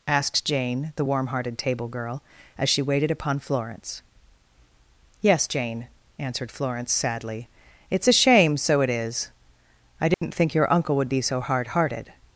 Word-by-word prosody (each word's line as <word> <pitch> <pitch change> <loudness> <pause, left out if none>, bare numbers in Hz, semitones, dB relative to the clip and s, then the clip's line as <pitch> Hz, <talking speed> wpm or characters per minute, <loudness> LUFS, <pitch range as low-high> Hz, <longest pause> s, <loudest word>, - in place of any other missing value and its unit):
asked 145 -1 +1
Jane, 135 +1 -2
the 150 - -2
warm 135 -1 -1
hearted 125 -2 -5
table 125 -3 -3
girl, 120 +3 -8 0.4
as 135 0 +1
she 140 - +4
waited 140 +3 0
upon 140 -3 -3
Florence. 125 -5 -6 1.2
"Yes, 195 -8 +4
Jane," 120 -4 -5 0.3
answered 130 -4 -6
Florence, 125 -3 -2
sadly. 115 0 -1 0.4
"It's 190 +5 0
a 250 - +8
shame, 200 - +7
so 145 0 +3
it 130 -2 +1
is! 115 0 -3 0.7
I 160 - +1
didn't 175 0 -1
think 165 -4 +1
your 155 -1 +2
uncle 160 -4 +2
would 135 -2 0
be 135 0 -1
so 125 +1 0
hard 125 -2 -2
hearted." 165 0 -2
135 Hz, 160 wpm, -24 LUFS, 120-150 Hz, 1.2 s, a